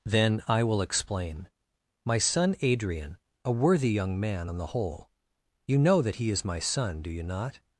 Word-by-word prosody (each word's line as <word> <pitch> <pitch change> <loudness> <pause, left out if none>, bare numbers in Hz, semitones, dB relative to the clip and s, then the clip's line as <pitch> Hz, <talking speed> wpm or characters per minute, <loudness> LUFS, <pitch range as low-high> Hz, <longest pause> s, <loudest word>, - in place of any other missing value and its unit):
"Then 110 0 +3
I 115 0 +3
will 110 -3 +1
explain. 90 -2 -3 0.6
My 115 - +2
son 175 - +3
Adrian, 95 - -1 0.3
a 125 - +1
worthy 135 +1 +4
young 95 -2 -1
man 100 -5 -3
on 85 0 -7
the 85 -3 -8
whole, - - -5 0.6
you 135 - +3
know 175 +5 +6
that - - -3
he 115 -2 -2
is 100 -4 0
my 85 -5 -4
son, 90 - -1
do 85 - -9
you 85 0 -7
not? 95 +10 -6
105 Hz, 185 wpm, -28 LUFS, 90-125 Hz, 0.6 s, know